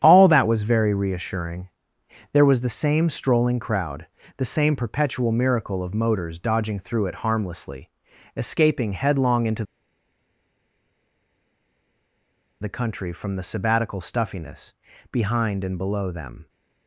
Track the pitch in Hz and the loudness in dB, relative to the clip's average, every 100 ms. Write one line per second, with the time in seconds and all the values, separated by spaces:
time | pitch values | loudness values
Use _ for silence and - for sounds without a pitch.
0 | 151 185 190 151 107 113 104 113 107 101 | 8 8 8 6 4 0 2 2 4 2
1 | 98 92 - 92 85 87 92 _ _ _ | 0 -2 -6 -6 -4 -8 -12 _ _ _
2 | _ - - 143 143 131 123 - 147 151 | _ -20 -2 4 4 4 0 0 2 2
3 | 165 - - 120 123 123 - 104 80 71 | 0 0 2 2 2 -2 -2 -2 -2 -8
4 | 87 _ - - 135 - 151 147 120 - | -14 _ -20 -4 -2 2 0 0 -4 -2
5 | 147 - 120 113 127 123 - 95 90 104 | -2 0 0 0 0 0 -2 -4 -2 -2
6 | 113 104 85 82 117 110 110 101 - 113 | 0 0 -4 -6 -2 -2 -2 -6 -4 -2
7 | 95 - 113 110 95 87 - 67 73 _ | -2 -4 -2 -2 -2 -6 -10 -12 -14 _
8 | _ - - - 127 - 156 147 110 92 | _ -20 -12 -6 -4 2 2 2 -4 0
9 | 139 139 131 120 117 107 107 _ _ _ | 0 2 2 2 0 -2 -6 _ _ _
10 | _ _ _ _ _ _ _ _ _ _ | _ _ _ _ _ _ _ _ _ _
11 | _ _ _ _ _ _ _ _ _ _ | _ _ _ _ _ _ _ _ _ _
12 | _ _ _ _ _ _ 104 - 120 - | _ _ _ _ _ _ -8 -4 -4 -4
13 | 90 85 101 95 90 107 110 113 113 98 | -6 -4 -4 -4 -4 -2 0 0 0 -6
14 | - 120 113 92 71 71 - _ _ - | -4 -4 -4 -6 -10 -12 -16 _ _ -20
15 | _ 123 101 120 110 98 92 90 98 101 | _ -2 0 0 -2 -2 -4 -4 -4 -2
16 | 98 85 67 57 - _ _ _ | -4 -6 -10 -14 -20 _ _ _